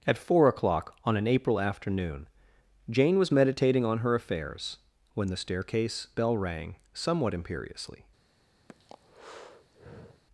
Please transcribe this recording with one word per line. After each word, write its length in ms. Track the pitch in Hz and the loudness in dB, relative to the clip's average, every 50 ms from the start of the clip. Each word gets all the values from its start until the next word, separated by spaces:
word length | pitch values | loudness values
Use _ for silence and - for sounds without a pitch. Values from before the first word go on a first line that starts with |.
| _ | _
At 100 | - 123 | 0 -2
four 300 | - - - 175 170 151 | -2 0 2 6 6 6
o'clock 480 | 127 - - - 98 85 87 - - - _ - | 6 6 4 0 2 2 2 -2 -4 -20 _ -2
on 120 | 117 110 | 0 0
an 120 | 101 104 | 2 2
April 320 | 113 127 127 - - 113 98 | 2 2 2 2 2 0 2
afternoon 680 | 98 101 98 - - 104 98 95 90 82 73 69 73 - _ _ - _ _ _ _ _ _ _ _ - | 0 -2 -4 -4 -4 -4 -2 -2 -2 -4 -6 -8 -12 -16 _ _ -20 _ _ _ _ _ _ _ _ -2
Jane 300 | 113 127 135 160 185 196 | 2 2 4 4 4 2
was 120 | 185 - | 2 4
meditating 540 | 147 135 135 135 131 - 139 131 131 131 120 | 4 4 4 4 4 2 2 2 4 2 2
on 140 | 110 113 110 | 2 0 0
her 160 | 113 120 120 | 0 0 0
affairs 640 | 117 - - 101 80 76 71 - - - - - - _ _ _ _ _ _ _ | 0 -2 -4 -6 -4 -4 -8 -10 -10 -10 -12 -12 -14 _ _ _ _ _ _ _
when 140 | 113 101 | -4 -2
the 100 | 95 92 | -2 -4
staircase 720 | - - - 92 90 90 - - 113 113 113 - - - - _ | -6 -4 -4 -4 -4 -4 -2 -2 -2 -2 -2 -4 -8 -12 -8 _
bell 220 | - 117 117 117 107 | -2 0 0 0 0
rang 380 | 95 87 85 78 78 87 98 _ _ _ _ | -2 -4 -4 -6 -8 -10 -14 _ _ _ _
somewhat 400 | - - 165 170 170 131 104 90 | -6 -4 -2 0 0 0 0 -2
imperiously. 720 | 87 87 - 90 67 50 - - - - - - - - _ _ _ _ _ _ _ _ _ _ _ _ _ - _ _ _ - _ _ _ _ - - - - - - - - - _ _ _ _ - - - - - - - _ _ _ | -2 -6 -6 -8 -8 -8 -10 -12 -14 -14 -14 -16 -20 -20 _ _ _ _ _ _ _ _ _ _ _ _ _ -20 _ _ _ -20 _ _ _ _ -20 -20 -20 -18 -18 -18 -20 -20 -20 _ _ _ _ -20 -20 -20 -20 -20 -20 -20 _ _ _